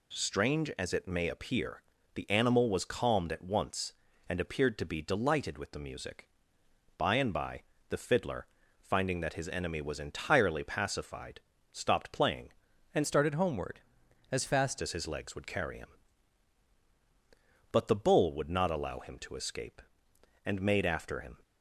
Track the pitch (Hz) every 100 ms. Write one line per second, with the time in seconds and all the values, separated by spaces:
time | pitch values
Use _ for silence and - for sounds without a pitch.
0 | _ - - 95 117 151 151 - 92 85
1 | - 87 85 - - 117 62 - _ _
2 | _ - - 104 123 120 123 90 - -
3 | 123 104 85 80 90 101 76 - - _
4 | _ _ - 90 87 - 131 - 82 82
5 | 76 95 131 156 - 73 69 73 71 65
6 | - - _ _ _ _ _ _ _ -
7 | 87 120 131 78 67 64 _ _ _ -
8 | - 127 69 64 - _ _ _ - 95
9 | 95 87 80 - 82 90 90 80 73 73
10 | 73 - - 147 95 78 71 - 101 -
11 | - - 123 - _ _ _ - - 87
12 | - - 139 67 60 - _ _ _ 160
13 | 147 151 147 147 190 117 - - _ _
14 | _ _ _ 135 - 139 135 - 80 87
15 | 80 71 - - 71 98 73 60 58 -
16 | _ _ _ _ _ _ _ _ _ _
17 | _ _ _ _ _ _ _ 117 - 104
18 | 180 185 87 71 73 92 90 80 67 64
19 | - 64 - 65 - - 58 - - _
20 | _ _ _ _ - 101 101 101 90 80
21 | - 67 57 - _ _